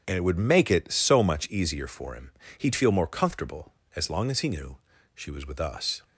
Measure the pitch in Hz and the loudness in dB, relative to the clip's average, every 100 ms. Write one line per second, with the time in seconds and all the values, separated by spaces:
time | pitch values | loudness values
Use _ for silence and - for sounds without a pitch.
0 | - 92 90 87 113 180 - 90 - - | -4 0 2 2 4 4 6 2 2 -2
1 | - 131 98 76 - 101 85 73 69 - | 4 4 4 0 -2 -4 -2 -4 -8 -10
2 | 65 58 65 _ - - 143 - 127 98 | -12 -12 -16 _ -20 -4 -2 4 4 4
3 | 85 - 180 - 62 71 - _ _ - | 0 2 0 0 -8 -10 -16 _ _ -8
4 | - 78 123 131 151 82 65 67 _ _ | -4 -2 -2 -2 -2 -4 -8 -14 _ _
5 | _ - - 71 69 71 76 - - - | _ -14 -10 -10 -10 -6 -6 -4 -6 -6
6 | _ | _